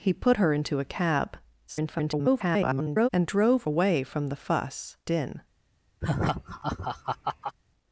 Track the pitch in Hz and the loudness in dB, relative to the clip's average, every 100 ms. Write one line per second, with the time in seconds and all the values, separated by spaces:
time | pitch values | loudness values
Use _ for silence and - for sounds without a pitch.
0 | 196 175 247 240 175 147 151 139 139 - | 0 2 2 4 4 2 0 -4 -4 -2
1 | 170 147 - - - _ - - 156 - | 0 0 -2 -8 -20 _ -10 -6 -4 -2
2 | 147 147 143 262 180 160 - 135 151 147 | -2 2 2 2 2 2 0 0 0 0
3 | 247 180 170 202 220 254 156 151 196 156 | 2 2 0 2 4 2 2 2 2 2
4 | 131 147 143 139 - 156 131 - - - | 0 -4 -4 -6 -2 -2 0 -10 -16 -14
5 | - 165 165 151 _ _ _ _ _ _ | -4 -2 -2 -8 _ _ _ _ _ _
6 | - - - - - - 147 - - - | -4 0 0 -2 -8 -8 -6 -6 -8 -6
7 | - - - - 135 _ _ _ _ | -8 -6 -8 -8 -12 _ _ _ _